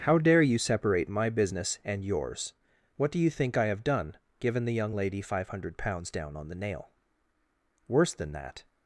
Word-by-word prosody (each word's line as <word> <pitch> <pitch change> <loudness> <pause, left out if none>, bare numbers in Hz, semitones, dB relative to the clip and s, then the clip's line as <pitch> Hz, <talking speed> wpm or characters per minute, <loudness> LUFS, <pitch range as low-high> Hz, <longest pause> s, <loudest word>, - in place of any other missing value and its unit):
"How 155 +2 +7
dare 165 0 +8
you 130 -6 +5
separate 110 -3 +2
my 105 +3 0
business 100 -6 0
and 100 -1 -4
yours? 100 +1 -3 0.4
What 145 +1 +1
do - - -3
you 165 -1 +4
think 140 -5 -1
I 115 - +4
have 105 +1 -2
done?" 125 - 0 0.2
"Given 120 0 0
the 120 - -1
young 110 -2 -1
lady 100 -1 -2
five 95 -2 -4
hundred 95 -4 -8
pounds 90 -5 -5
down 75 -1 -7
on 75 0 -11
the 90 +1 -10
nail." 100 -2 -6 1.0
"Worse - - +5
than 75 - -8
that." 70 -4 -11
105 Hz, 195 wpm, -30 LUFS, 95-120 Hz, 1.0 s, dare